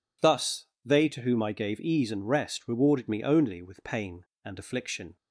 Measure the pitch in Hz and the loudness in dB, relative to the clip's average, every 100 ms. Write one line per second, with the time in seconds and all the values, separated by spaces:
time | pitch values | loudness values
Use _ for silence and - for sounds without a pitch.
0 | _ _ 160 135 - - _ _ 117 147 | _ _ 4 4 -2 -6 _ _ 2 4
1 | 156 - 123 120 107 104 104 107 165 160 | 4 0 0 2 0 -2 -4 -2 0 0
2 | 110 104 101 143 104 - - 120 143 139 | 0 -2 -2 -2 -2 -8 -6 2 4 4
3 | 110 107 123 160 131 87 90 95 - 120 | 0 -4 2 4 2 -2 -14 -16 -6 -6
4 | 98 87 _ _ 107 98 - 127 - - | -6 -10 _ _ -12 -12 -6 -6 -6 -10
5 | 87 - _ | -10 -18 _